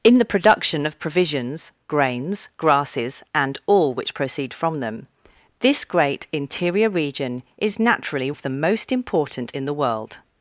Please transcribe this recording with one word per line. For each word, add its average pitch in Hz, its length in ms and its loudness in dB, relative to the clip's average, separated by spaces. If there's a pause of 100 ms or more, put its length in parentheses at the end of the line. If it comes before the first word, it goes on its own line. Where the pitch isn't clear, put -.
In 240 140 8
the 233 80 4
production 165 600 2
of 151 100 -6
provisions 147 720 -2 (160)
grains, 139 680 -2
grasses, 139 640 0 (140)
and 139 320 0
all 175 260 4
which - 220 -6
proceed 135 380 -4
from 160 260 -2
them 113 280 -8 (540)
this 269 240 2
great 147 480 0
interior 175 560 -2
region 139 540 -4 (160)
is 208 180 0
naturally 151 540 0
of 147 120 -10
the 139 80 -4
most 160 420 -2
important 156 600 -2
in 135 140 -6
the 147 80 -4
world. 117 460 -2 (200)